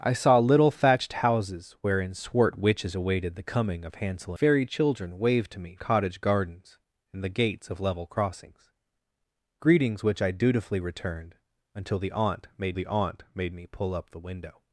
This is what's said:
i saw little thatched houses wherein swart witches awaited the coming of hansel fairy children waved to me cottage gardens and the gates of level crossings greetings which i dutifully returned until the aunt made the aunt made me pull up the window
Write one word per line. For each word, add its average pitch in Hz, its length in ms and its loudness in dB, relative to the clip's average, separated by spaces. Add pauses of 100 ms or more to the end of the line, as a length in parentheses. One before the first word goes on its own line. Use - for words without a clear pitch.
i 127 100 2
saw 127 260 6
little 143 320 6
thatched - 420 2
houses 98 680 -2
wherein 95 340 -2
swart - 420 0
witches 98 380 0
awaited 92 400 -2
the 92 80 -12
coming 92 420 -4
of 82 100 -14
hansel 95 380 -8
fairy 143 340 2
children 104 520 -2
waved 120 340 0
to 98 80 -12
me 87 160 -14
cottage 98 440 0
gardens 95 580 -2 (340)
and 95 120 -8
the 95 120 -6
gates 110 340 -2
of 87 100 -8
level 87 260 -4
crossings - 640 -6 (880)
greetings 143 460 4
which 107 180 0
i 95 80 0
dutifully 107 480 0
returned 85 560 -8 (400)
until 101 240 -4
the 95 140 -4
aunt 107 340 -2 (100)
made 92 220 -4
the 90 140 -6
aunt 101 360 -2 (100)
made 90 220 -6
me 87 140 -16
pull 95 260 -6
up 85 160 -8
the - 80 -16
window 87 420 -12 (120)